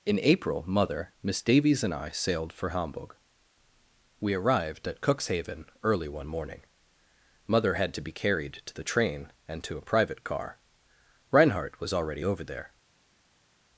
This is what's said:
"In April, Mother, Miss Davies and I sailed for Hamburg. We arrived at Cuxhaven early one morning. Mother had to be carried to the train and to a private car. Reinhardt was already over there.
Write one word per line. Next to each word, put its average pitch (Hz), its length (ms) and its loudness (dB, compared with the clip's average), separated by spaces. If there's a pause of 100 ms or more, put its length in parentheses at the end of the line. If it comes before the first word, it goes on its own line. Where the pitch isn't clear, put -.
"In 104 140 2
April, 82 480 2
Mother, 92 540 0
Miss 98 200 -2
Davies 143 420 4
and 95 100 -2
I 73 160 -6
sailed 82 420 -4
for - 180 -6
Hamburg. 82 460 -6 (1040)
We 101 140 0
arrived 92 540 0
at 85 140 -8
Cuxhaven 87 640 -2 (180)
early 95 240 0
one 73 200 -8
morning. 78 360 -6 (880)
Mother 107 280 2
had 87 200 0
to - 60 -6
be - 120 -10
carried 80 540 0
to - 80 -14
the - 100 -10
train 73 480 0 (160)
and 82 160 -8
to 82 140 -8
a - 40 -8
private - 420 2
car. - 360 -6 (720)
Reinhardt 113 500 4
was 85 120 -2
already 85 320 -2
over 92 200 0
there. 71 300 -10 (1040)